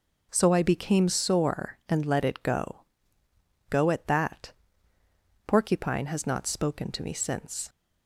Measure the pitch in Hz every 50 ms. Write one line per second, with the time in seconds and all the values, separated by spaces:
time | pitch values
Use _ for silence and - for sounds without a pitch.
0 | _ _ _ _ _ _ - - 190 175 180 175 170 175 175 - - - 202 190
1 | 185 180 - - - - 190 180 160 143 - - - - - _ _ - 165 156
2 | 151 147 143 139 135 135 139 - _ - 123 - - - - - _ _ _ _
3 | _ _ _ _ _ _ _ _ _ _ _ _ _ _ - 139 151 170 165 -
4 | _ - 147 151 160 - - _ - - _ _ _ _ _ _ _ _ _ _
5 | _ _ _ _ _ _ _ _ _ - - 220 220 - 190 - - 139 127 131
6 | 139 143 160 151 - 143 131 127 - - - - 151 147 147 - - - - -
7 | - - 156 - - - 131 - - - - - - - _ _ _ _ _ _
8 | _